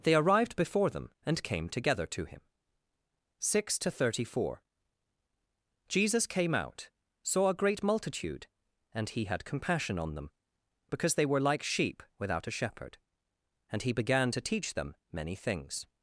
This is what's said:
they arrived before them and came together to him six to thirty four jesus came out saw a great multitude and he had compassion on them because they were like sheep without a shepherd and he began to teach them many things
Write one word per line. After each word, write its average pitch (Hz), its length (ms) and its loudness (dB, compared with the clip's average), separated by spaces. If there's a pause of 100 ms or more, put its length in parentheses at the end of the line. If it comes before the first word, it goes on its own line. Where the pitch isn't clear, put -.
they 160 120 6
arrived 190 400 4
before 190 340 2
them 65 200 -6 (160)
and - 180 0
came 85 260 -2
together 120 380 0
to - 180 -6
him - 160 -18 (960)
six - 400 2
to 180 120 0
thirty 120 420 0
four 82 280 0 (1300)
jesus 214 400 2
came 175 280 0
out 73 340 -4 (320)
saw 190 280 2
a 185 60 0
great 202 280 0
multitude 202 640 -2 (460)
and 110 160 -2
he 113 160 -2
had 92 200 -4
compassion 139 540 -2
on 80 160 -2
them 73 140 -8 (600)
because 160 260 0
they 156 100 4
were 139 160 2
like 143 220 2
sheep - 400 -2 (160)
without 92 280 -2
a - 100 -6
shepherd - 400 -6 (760)
and 110 120 -2
he 127 80 0
began 127 400 2
to 120 120 -2
teach - 320 -4
them 71 220 -4 (160)
many 82 240 -4
things 82 500 -6 (180)